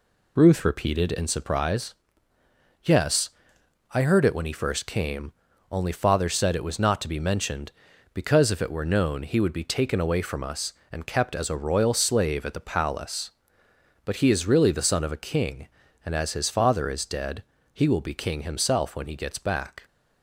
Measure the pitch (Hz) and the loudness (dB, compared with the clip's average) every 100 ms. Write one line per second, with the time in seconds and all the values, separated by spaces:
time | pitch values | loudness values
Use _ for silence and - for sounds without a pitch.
0 | _ _ _ - 165 160 78 - 78 76 | _ _ _ 8 8 8 2 -2 -2 0
1 | 87 - 82 - - 73 73 107 - _ | 0 0 -2 -4 -2 -2 0 -2 -6 _
2 | _ _ _ _ _ _ _ _ - 147 | _ _ _ _ _ _ _ _ 2 4
3 | 76 - - _ _ _ _ _ _ 127 | 4 -2 -4 _ _ _ _ _ _ 0
4 | 135 196 135 80 80 76 73 71 - - | 4 4 4 2 -4 -4 -4 -4 -4 -4
5 | 78 71 71 _ _ _ _ 92 90 - | -2 -4 -8 _ _ _ _ -4 -2 0
6 | 101 98 85 - 95 85 82 80 107 101 | 2 2 0 0 0 0 -4 0 0 0
7 | 82 78 85 101 - 69 71 _ _ _ | -2 -4 -2 -2 -2 -6 -10 _ _ _
8 | _ - - 151 123 95 - 80 78 101 | _ -10 2 4 4 0 -4 -4 0 2
9 | 82 71 71 113 98 82 80 - 131 98 | 2 -2 -2 0 0 -2 -4 -2 0 0
10 | 82 87 - 78 67 76 - _ _ - | 0 0 -2 -6 -6 -8 -8 _ _ -12
11 | - - 123 69 82 73 76 92 113 120 | -4 -2 -2 -4 -4 -4 0 2 2 2
12 | - 120 82 73 76 78 - 87 76 69 | 2 2 2 0 -4 -10 -4 -2 -2 -4
13 | - - - _ _ _ _ _ _ _ | -8 -10 -10 _ _ _ _ _ _ _
14 | - - 135 98 87 156 135 76 - 87 | -6 2 4 4 4 4 4 4 0 0
15 | 78 76 - 156 85 65 - _ _ _ | -2 -6 -4 -2 -2 -6 -16 _ _ _
16 | - 78 78 73 71 - 117 107 69 65 | -6 -4 -2 -4 -2 2 2 2 -2 -6
17 | - 71 67 - - _ _ - 147 92 | -6 -6 -6 -8 -14 _ _ 0 2 2
18 | 80 73 - 76 73 76 - 127 73 - | -2 -6 -6 -4 -6 -4 0 0 -2 -6
19 | 76 76 76 - 98 82 - - - _ | -10 -8 -8 -6 -4 -4 -6 -16 -20 _
20 | _ _ | _ _